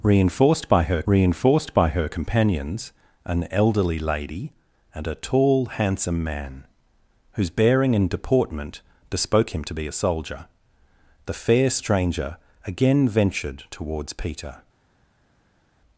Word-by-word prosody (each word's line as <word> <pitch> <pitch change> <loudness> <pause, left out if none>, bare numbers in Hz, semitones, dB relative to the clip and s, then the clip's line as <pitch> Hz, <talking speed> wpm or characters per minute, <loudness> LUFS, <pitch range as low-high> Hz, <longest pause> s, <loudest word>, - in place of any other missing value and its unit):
Reinforced 110 - +4
by 85 - +5
her 80 -1 -2
reinforced 100 - +3
by 85 - +4
her 80 -1 -2
companions, 100 -9 -2 0.3
an 85 -1 -3
elderly 100 -5 +1
lady 75 -1 -5 0.4
and 75 +1 -9
a 80 - -4
tall, 135 -1 +2
handsome 95 -6 -2
man, 70 -4 -8 0.7
whose 95 -4 -2
bearing 125 +5 +3
and 100 -4 +2
deportment 80 - -2 0.3
bespoke 110 +1 +1
him 80 - -4
to 80 +3 -8
be 80 -1 -5
a 70 - -10
soldier, 80 -4 -3 0.8
the - - -6
fair 125 +4 +3
stranger 95 - -1 0.3
again 130 +7 +3
ventured 95 - -1
towards 75 -2 -7
Peter. - - -10
95 Hz, 120 wpm, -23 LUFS, 80-115 Hz, 0.8 s, by